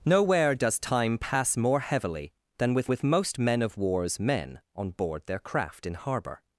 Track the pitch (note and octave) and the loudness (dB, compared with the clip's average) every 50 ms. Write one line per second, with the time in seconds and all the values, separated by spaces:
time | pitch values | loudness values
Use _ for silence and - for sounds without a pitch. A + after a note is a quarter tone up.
0 | - D3+ F3+ G3 G3+ F#3 F#3+ F3 D#3 D3 C#3 B2+ B2+ A2+ - - - - C3 B2 | 4 4 4 4 6 4 4 4 4 2 2 2 2 0 0 -2 -2 0 2 2
1 | A#2 A2+ A2+ A2+ - - - C3+ C3 - - B2 A#2 B2 C3+ C#3+ C3+ - D3 C3 | 2 2 0 -2 -2 -2 -2 0 0 0 0 2 2 2 2 2 0 -2 -2 -2
2 | - F#2 D#2+ D2+ D2 D2 _ _ _ _ _ - B2 B2 B2 B2+ A#2+ - B2+ - | -2 -2 -4 -6 -8 -12 _ _ _ _ _ -2 0 2 2 0 0 0 -2 0
3 | - C#3 D#3 F#3 G3 - - - A#2+ A#2+ A#2+ A#2+ A#2 G#2+ - G#2 G2 F#2+ F#2 F#2 | 2 2 2 2 0 -2 -2 0 0 2 2 2 0 -2 -2 -2 0 0 0 0
4 | F2 F2 - - G2 B2 C#3+ G2+ C#2+ C2 C2 - _ _ _ - G2+ F#2+ F2 - | 0 -2 -2 -2 0 0 0 0 -2 -8 -12 -16 _ _ _ -6 -6 -6 -2 -2
5 | F#2+ E2 D#2 D2+ _ - F#2 G2 _ - - D3+ G2+ D2 - - - F2+ E2+ E2 | -2 -2 -2 -6 _ -6 -6 -6 _ -4 -4 -4 -4 -4 -8 -10 -8 -8 -8 -6
6 | - C3+ C3 A#2 - C2+ C#2+ - _ _ _ | -6 -4 -4 -4 -6 -8 -14 -14 _ _ _